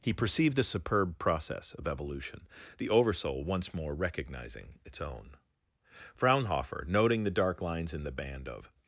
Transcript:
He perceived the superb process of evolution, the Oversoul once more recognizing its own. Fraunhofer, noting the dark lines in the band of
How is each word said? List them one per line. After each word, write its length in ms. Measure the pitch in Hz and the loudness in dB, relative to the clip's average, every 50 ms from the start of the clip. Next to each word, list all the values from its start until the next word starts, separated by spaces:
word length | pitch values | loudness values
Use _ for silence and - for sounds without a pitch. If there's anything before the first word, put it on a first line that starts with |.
He 120 | - 123 104 | 0 -2 0
perceived 440 | - 117 104 - - 165 151 135 | 0 2 2 4 4 4 4 4
the 60 | 131 120 | 2 2
superb 560 | - - 98 - - 117 101 98 90 82 - | 2 0 -2 0 2 2 2 2 2 -2 0
process 560 | - 98 82 80 - - 53 50 - - - | 0 2 2 2 0 -4 -4 -4 -6 -8 -8
of 120 | - 71 | -6 -4
evolution, 600 | 78 73 65 73 71 71 67 - - - - - - - - - - - - | -4 -4 -4 -6 -6 -6 -6 -8 -10 -12 -14 -18 -20 -20 -20 -20 -20 -8 -6
the 100 | - - | 0 4
Oversoul 540 | 107 117 123 113 98 - - 71 67 67 73 | 6 6 6 6 2 0 -2 -2 -2 -2 -2
once 300 | 85 95 92 92 - - | -2 -2 -2 -2 -4 -6
more 200 | 85 78 76 73 | -4 -4 -4 -2
recognizing 840 | 76 90 87 - - - 64 65 62 60 58 - 52 50 - - - _ | -2 -2 -2 -2 -4 -8 -8 -10 -12 -10 -10 -10 -10 -12 -16 -20 -20 _
its 160 | - - - | -14 -10 -8
own. 380 | - 73 65 55 50 - - - _ _ _ _ _ _ _ _ _ _ - - - - - | -8 -8 -8 -12 -14 -18 -20 -20 _ _ _ _ _ _ _ _ _ _ -20 -20 -20 -20 -2
Fraunhofer, 680 | - 123 127 131 139 127 - 78 67 - - - - 67 | 2 6 6 6 6 4 2 0 0 -2 -4 -8 -8 -4
noting 360 | 78 92 104 110 117 117 113 107 | 2 4 6 6 6 4 4 2
the 80 | 101 | 2
dark 320 | 90 104 95 92 90 - | 2 4 2 2 2 0
lines 320 | 95 85 82 82 82 82 78 | -2 -2 -2 -2 -2 -4 -4
in 120 | 76 73 | -4 -6
the 60 | 73 | -6
band 360 | 69 69 69 67 67 65 65 | -6 -6 -8 -8 -8 -10 -10
of 240 | 64 58 50 50 - _ _ _ | -10 -10 -12 -14 -20 _ _ _